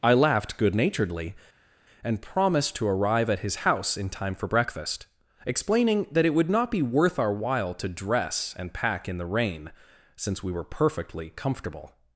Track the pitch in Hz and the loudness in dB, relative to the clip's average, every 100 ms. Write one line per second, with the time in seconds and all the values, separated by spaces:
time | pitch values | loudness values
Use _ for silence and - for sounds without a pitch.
0 | 117 123 151 113 - - 107 98 160 - | 6 6 6 4 0 2 2 4 0 0
1 | 95 85 82 - - _ _ _ _ _ | -2 -2 -6 -10 -20 _ _ _ _ _
2 | 120 110 - 185 190 156 135 - 107 95 | -4 -4 -2 0 2 2 0 0 0 2
3 | 101 117 113 98 104 - 190 113 92 - | 2 2 2 0 -2 0 0 0 -2 -4
4 | 98 - 98 92 92 113 120 - 78 - | -6 -4 -6 -4 0 0 0 -4 -8 -10
5 | - _ _ _ - - - 226 233 214 | -12 _ _ _ -6 -4 0 2 4 2
6 | - 160 165 156 165 214 240 208 127 127 | 0 2 4 4 2 2 0 0 2 4
7 | 175 160 110 104 117 131 92 90 95 87 | 2 2 0 0 -2 -2 -2 -4 -6 -6
8 | 98 120 82 - - - 90 - 117 92 | 0 0 0 -4 -6 -8 -10 -4 -4 -4
9 | - 90 87 107 113 80 76 - - _ | -6 -6 -2 0 -2 -4 -12 -18 -20 _
10 | _ - - 95 95 87 82 - 151 104 | _ -8 -6 -4 -4 -4 -6 0 0 0
11 | - 82 82 - 135 131 - 76 76 _ | -8 -10 -10 -6 -4 -4 -6 -10 -16 _
12 | _ | _